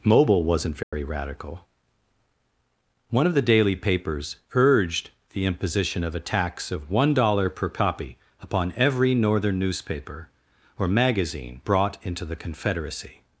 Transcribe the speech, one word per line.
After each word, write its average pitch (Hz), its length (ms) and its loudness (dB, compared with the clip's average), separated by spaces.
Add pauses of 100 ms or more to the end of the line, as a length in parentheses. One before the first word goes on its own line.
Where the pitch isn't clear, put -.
Mobile 107 400 6
wasn't 80 340 0
very - 260 -6
radical. 73 640 -10 (1400)
One 135 180 2
of 175 80 0
the 143 60 4
daily 107 340 4
papers 90 640 -4 (160)
urged 123 580 2 (220)
the 95 120 -2
imposition 92 580 -2
of 82 120 -4
a 85 40 -4
tax 90 520 -4
of 78 180 -8
one 131 240 2
dollar 107 360 2
per 92 200 -4
copy 87 480 -2 (240)
upon 90 340 -2
every 127 380 2
northern 104 460 2
newspaper 82 680 -6 (500)
or 95 80 0
magazine 87 760 -2
brought 98 380 0
into 90 240 -6
the 80 100 -6
Confederacy! 82 880 -6 (180)